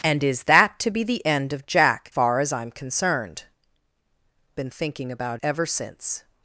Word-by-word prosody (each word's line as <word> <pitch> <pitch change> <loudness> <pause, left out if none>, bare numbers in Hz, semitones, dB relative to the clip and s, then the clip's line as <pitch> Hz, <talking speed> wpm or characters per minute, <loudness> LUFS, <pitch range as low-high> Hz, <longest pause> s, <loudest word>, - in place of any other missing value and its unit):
"And 150 -2 +1
is 135 -3 -1
that 210 0 +7
to 235 - 0
be 225 +1 -2
the 240 0 -3
end 145 -2 0
of 140 -1 -8
Jack - - +3
far 125 0 +1
as 145 +1 -1
I'm 115 -1 -6
concerned?" 140 - -3 1.1
"been 135 -2 -8
thinking 140 -3 -7
about 120 -2 -7
ever 150 +3 -2
since. - - -5
140 Hz, 170 wpm, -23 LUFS, 125-165 Hz, 1.1 s, that